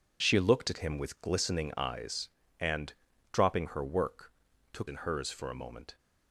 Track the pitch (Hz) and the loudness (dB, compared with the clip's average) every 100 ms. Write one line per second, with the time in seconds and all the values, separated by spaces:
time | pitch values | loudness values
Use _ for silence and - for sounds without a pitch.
0 | _ _ - 107 92 127 - - 82 73 | _ _ 4 6 8 6 4 -4 -4 -4
1 | 69 - - 87 - 85 76 - 64 62 | -6 -6 0 0 2 0 -2 -2 -4 -4
2 | - - - _ _ _ 82 78 73 - | -6 -6 -8 _ _ _ -2 -2 -4 -12
3 | _ _ _ - 92 90 80 76 69 90 | _ _ _ 4 4 4 -2 -4 -2 0
4 | 78 - - _ _ _ _ - - 67 | 0 -4 -20 _ _ _ _ -10 -8 -6
5 | - 76 65 - 65 64 62 58 - - | -4 -2 -4 -6 -8 -6 -8 -10 -16 -20
6 | _ _ _ | _ _ _